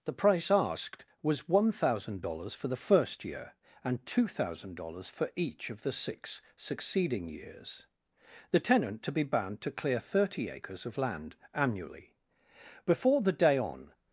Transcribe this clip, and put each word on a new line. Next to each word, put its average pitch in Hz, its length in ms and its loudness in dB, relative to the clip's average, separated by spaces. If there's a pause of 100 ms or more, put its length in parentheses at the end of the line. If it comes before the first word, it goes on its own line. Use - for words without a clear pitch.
The 151 80 -2
price 185 360 4
asked, 123 560 0 (160)
was 151 260 0
one 202 240 6
thousand 107 520 0
dollars 85 340 -4
for - 140 -4
the 123 80 -2
first - 480 4
year, - 300 -8 (280)
and 123 220 -2
two 240 240 2
thousand 90 460 -4
dollars 85 340 -10
for - 260 -4
each 165 340 -4
of 107 140 -10
the 139 80 -2
six - 500 -8 (140)
succeeding 135 720 -2
years; - 580 -14 (640)
the 170 100 4
tenant 131 420 2
to - 80 -2
be 147 140 0
bound 104 380 -2
to - 100 -4
clear 127 260 0
thirty 190 500 0
acres 82 360 -10
of 117 120 -6
land 85 380 -4 (180)
annually. 95 640 -4 (680)
Before 262 360 4
the 190 120 2
day 143 260 6
on 71 320 -6 (220)